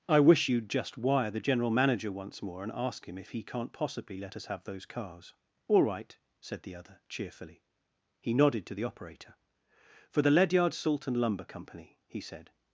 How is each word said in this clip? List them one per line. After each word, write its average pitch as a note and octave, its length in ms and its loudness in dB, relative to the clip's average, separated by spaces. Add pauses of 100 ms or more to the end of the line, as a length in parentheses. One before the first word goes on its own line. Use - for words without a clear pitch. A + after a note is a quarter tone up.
"I D#3 120 6
wish D3+ 300 8
you'd A#2 220 0
just - 280 -4
wire B2 320 2
the G#2+ 120 -4
general A#2+ 280 2
manager A2+ 420 2
once G2 300 -10
more F#2 220 -8
and A2 100 -6
ask A#2+ 320 -6
him F2+ 120 -10
if F#2+ 140 -14
he A2+ 120 -8
can't A#2+ 300 -8
possibly A2 440 -8
let F#2+ 180 -10
us - 100 -12
have F#2+ 180 -10
those G2 220 -10
cars." F2 480 -12 (340)
"All G3 160 6
right," G2+ 340 -4 (220)
said - 240 -12
the F#2 100 -12
other, F2 360 -18
cheerfully. F2 520 -12 (600)
He A#2 120 -2
nodded C3 340 4
to G2 80 -8
the G#2+ 100 -4
operator. - 500 -14 (720)
"For D3 120 2
the C#3+ 100 6
Ledyard F3 420 4
Salt D3+ 320 -2
and B2 120 0
Lumber G#2+ 260 0
Company," - 540 -14 (100)
he G#2 140 -8
said. D#2+ 280 -14 (240)